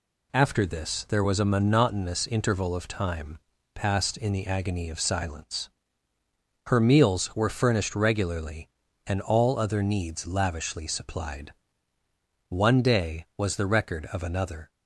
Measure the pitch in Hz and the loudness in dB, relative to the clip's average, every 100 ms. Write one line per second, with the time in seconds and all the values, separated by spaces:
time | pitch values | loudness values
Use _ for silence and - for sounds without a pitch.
0 | _ _ _ 127 139 - 95 82 78 - | _ _ _ 2 2 2 0 -2 -6 -8
1 | - 104 101 95 101 98 101 107 120 101 | -2 0 2 4 4 4 4 6 4 2
2 | 90 87 - 113 110 95 92 90 - - | -4 -4 -2 -2 0 0 -2 -4 -8 -4
3 | 95 82 73 78 _ _ _ - 104 101 | -4 -4 -10 -14 _ _ _ -4 0 0
4 | - - 107 98 92 95 95 87 85 80 | -2 -4 -4 -2 -2 -2 -2 -4 -6 -4
5 | - 90 82 73 - - - _ _ _ | -2 -2 -4 -10 -10 -10 -10 _ _ _
6 | _ _ _ _ _ _ - 123 113 147 | _ _ _ _ _ _ 0 4 6 8
7 | 120 90 - - 107 - 127 113 - 104 | 6 4 -4 -2 -2 2 2 2 -2 0
8 | 107 107 90 82 78 78 - _ _ _ | 0 2 -2 -4 -8 -12 -16 _ _ _
9 | - 98 - 110 120 123 107 104 101 104 | -4 -4 2 2 4 2 0 0 0 0
10 | 82 80 - 95 95 82 - - 80 - | -2 -8 -4 0 0 -2 -8 -8 -8 -8
11 | - 82 78 73 73 _ _ _ _ _ | -8 -8 -8 -10 -14 _ _ _ _ _
12 | _ _ _ _ _ 90 107 127 123 110 | _ _ _ _ _ 2 4 4 4 2
13 | 82 80 - - 101 - 98 110 - 82 | 0 -8 -12 -4 -4 0 2 2 0 -8
14 | 80 98 87 90 92 80 - _ | -8 -6 -4 -2 -4 -6 -16 _